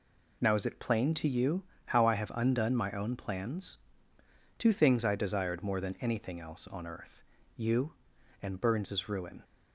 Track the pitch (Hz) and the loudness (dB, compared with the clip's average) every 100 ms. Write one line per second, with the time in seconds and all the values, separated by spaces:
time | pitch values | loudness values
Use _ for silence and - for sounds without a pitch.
0 | _ _ _ _ 117 107 107 - - 113 | _ _ _ _ 2 2 0 -6 0 2
1 | 135 160 151 123 127 180 - - - 123 | 2 0 0 2 2 0 -6 -20 0 4
2 | 113 104 107 - 123 120 113 123 98 104 | 4 2 -2 0 2 2 0 0 -2 -2
3 | 107 123 - 95 98 170 185 - - - | -4 -4 -6 -6 -4 -6 -8 -10 -18 -20
4 | _ _ _ _ _ _ 226 226 143 123 | _ _ _ _ _ _ 2 6 6 6
5 | 117 101 101 104 92 87 98 95 92 95 | 2 0 0 0 0 -2 -2 -2 -4 -4
6 | 120 113 - 85 82 80 - 95 85 82 | -4 -4 -6 -10 -8 -10 -8 -8 -8 -10
7 | - - - _ - - 110 117 147 - | -14 -20 -20 _ -20 -4 0 0 0 -8
8 | _ _ - - 98 95 117 113 101 98 | _ _ -20 -10 -8 0 0 0 -2 -6
9 | - 98 90 98 - _ _ | -4 -6 -6 -14 -20 _ _